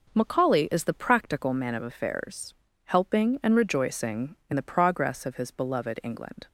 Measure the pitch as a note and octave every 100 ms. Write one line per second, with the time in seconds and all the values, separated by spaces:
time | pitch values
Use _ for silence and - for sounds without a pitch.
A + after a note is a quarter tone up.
0 | _ G#3+ A3+ - F4 F3 D3 E3 - E3
1 | - A#3+ - D3 C3 C3 B2 A#2 A#2 -
2 | A2+ G1+ - - - _ _ _ - F#3
3 | F#3+ G#3+ A3 C4+ A3 A3+ G#3+ C#3 C3 -
4 | A#2 G#2+ C3+ - _ C#3 - - F3+ F3
5 | C3+ C3+ C3 B2+ B2 - C3 C3 A#2 A2
6 | A#2 A2+ - - -